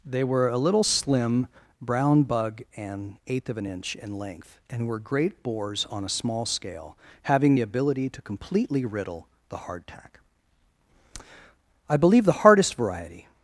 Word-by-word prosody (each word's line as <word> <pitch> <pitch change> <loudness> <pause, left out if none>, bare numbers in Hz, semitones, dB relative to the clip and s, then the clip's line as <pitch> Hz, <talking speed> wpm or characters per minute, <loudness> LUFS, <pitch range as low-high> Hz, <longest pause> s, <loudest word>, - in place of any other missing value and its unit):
They 130 -2 -3
were 130 -1 +1
a 120 0 -2
little, 180 +11 +2
slim, 125 - +1 0.3
brown 135 +4 +3
bug 115 -2 -4
an 100 -1 -11
eighth 130 0 -5
of 125 - -6
an 105 - -6
inch 95 -2 -8
in 105 -3 -12
length, 85 -4 -13
and 115 -2 -6
were 110 -1 -6
great 140 - -3
bores 105 -4 -4
on 105 -4 -8
a 95 - -8
small 115 0 -3
scale, - - -6 0.3
having 140 0 +4
the 135 -3 +4
ability 130 +4 -2
to - - -16
completely 140 - -3
riddle 100 -7 -8 0.2
the - - -10
hardtack. - - -15 1.7
I 150 - +3
believe 205 +10 +6
the 170 - +2
hardest 210 -3 +8
variety. 85 -7 -7
120 Hz, 155 wpm, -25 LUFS, 105-140 Hz, 1.7 s, hardest